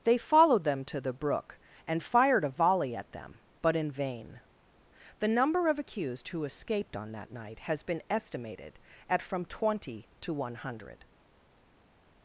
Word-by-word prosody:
They 235 +1 +5
followed 310 - +7
them 140 -3 0
to 140 0 -5
the 130 -1 -3
brook, 145 +3 -3 0.3
and 160 0 -2
fired 250 - +5
a 145 - 0
volley 165 -3 +2
at - - -10
them, - - -15 0.2
but 165 0 +3
in 155 -2 -1
vain. 130 -5 -7 0.8
The 215 - +1
number 280 +10 +3
of 305 -2 +3
accused 140 - -5
who 165 -3 -5
escaped 205 - -1
on 105 +2 -9
that 110 -1 -12
night, 110 -3 -13
has 155 -3 -3
been 170 -3 -4
estimated 160 - -5 0.3
at 180 -1 +2
from 185 -2 -5
twenty 185 - -3
to 170 - -4
one 135 -5 -5
hundred. 115 -4 -12
160 Hz, 160 wpm, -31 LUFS, -, 0.8 s, followed